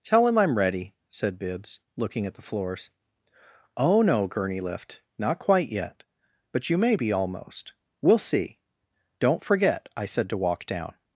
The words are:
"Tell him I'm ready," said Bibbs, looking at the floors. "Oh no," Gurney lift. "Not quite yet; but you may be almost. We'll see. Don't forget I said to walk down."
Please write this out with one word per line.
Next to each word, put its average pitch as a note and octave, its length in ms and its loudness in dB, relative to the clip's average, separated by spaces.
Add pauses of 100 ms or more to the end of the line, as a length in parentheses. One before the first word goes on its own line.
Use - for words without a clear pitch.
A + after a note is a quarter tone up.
"Tell A#3 240 4
him A#3 100 2
I'm F3 200 4
ready," F#2+ 360 0 (160)
said F#2+ 300 -4
Bibbs, F#2 400 -8 (180)
looking A2 280 -4
at F#2+ 100 -8
the - 60 -20
floors. F#2 500 -8 (840)
"Oh F3 260 4
no," A#2+ 260 4
Gurney F#2+ 340 -4
lift. - 400 -8 (160)
"Not A2+ 220 -2
quite F#3 300 2
yet; - 340 -8 (480)
but - 180 -4
you E3+ 80 2
may A3+ 180 2
be A#2+ 180 0
almost. F#2+ 640 -4 (280)
We'll G3+ 180 6
see. - 400 -2 (600)
Don't - 240 2
forget F#3 540 0
I G#2+ 80 -4
said G2 240 -2
to G#2+ 80 -4
walk F2+ 280 -2
down." E2+ 280 -8 (220)